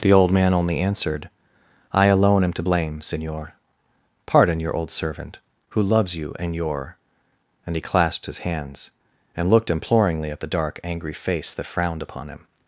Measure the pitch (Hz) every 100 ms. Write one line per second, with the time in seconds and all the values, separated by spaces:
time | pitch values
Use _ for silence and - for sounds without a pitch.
0 | 98 98 90 95 92 90 87 76 95 101
1 | 82 76 - _ _ _ _ _ _ 98
2 | 98 98 101 101 90 87 90 87 80 78
3 | - 80 80 78 76 _ _ _ _ _
4 | _ _ - 156 92 82 80 - 82 -
5 | 80 76 73 - _ _ _ 110 98 110
6 | 92 85 73 - 85 82 80 71 67 -
7 | _ _ _ _ _ _ - 82 - 92
8 | 85 - - 76 87 80 71 71 - _
9 | _ _ _ - 90 110 - 82 - 117
10 | 98 80 78 76 76 87 78 - 87 85
11 | 80 78 - 85 - - 76 - 87 82
12 | - - 73 69 _ _